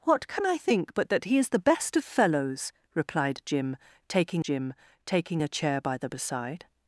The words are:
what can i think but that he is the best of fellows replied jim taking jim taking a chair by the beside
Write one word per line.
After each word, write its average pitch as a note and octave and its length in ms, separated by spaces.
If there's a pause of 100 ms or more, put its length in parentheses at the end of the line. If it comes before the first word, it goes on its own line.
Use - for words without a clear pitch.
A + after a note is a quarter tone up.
what D#4 240
can G4+ 200
i F4+ 100
think G#3+ 380
but - 140
that - 160
he B3 120
is C4+ 120
the - 100
best - 360
of D#4 80
fellows C#3+ 720 (220)
replied C#3+ 500
jim C3+ 320 (300)
taking F3 360
jim C3 320 (300)
taking F3 360
a D3 60
chair C#3 340
by C3 160
the B2+ 120
beside C3 580 (220)